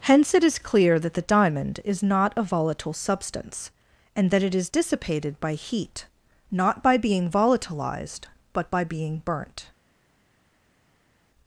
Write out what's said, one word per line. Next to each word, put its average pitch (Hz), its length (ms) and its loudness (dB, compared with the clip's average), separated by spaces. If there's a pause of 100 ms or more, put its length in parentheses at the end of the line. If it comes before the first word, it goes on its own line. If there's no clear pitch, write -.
Hence 277 280 6
it 349 100 6
is 320 140 4
clear 175 400 4
that 160 160 -2
the 175 80 -2
diamond 156 640 2
is 202 160 -2
not 196 340 2
a 233 60 0
volatile 160 520 -2
substance, - 760 -6 (460)
and 190 160 2
that 196 100 4
it 190 140 0
is 185 120 0
dissipated 156 760 -4
by 156 140 -4
heat, - 500 -8 (440)
not 185 320 0
by 254 140 4
being 202 320 0
volatilized, 160 1000 -2 (260)
but 175 160 -4
by 180 160 -2
being 160 400 -8
burnt. - 400 -8 (1800)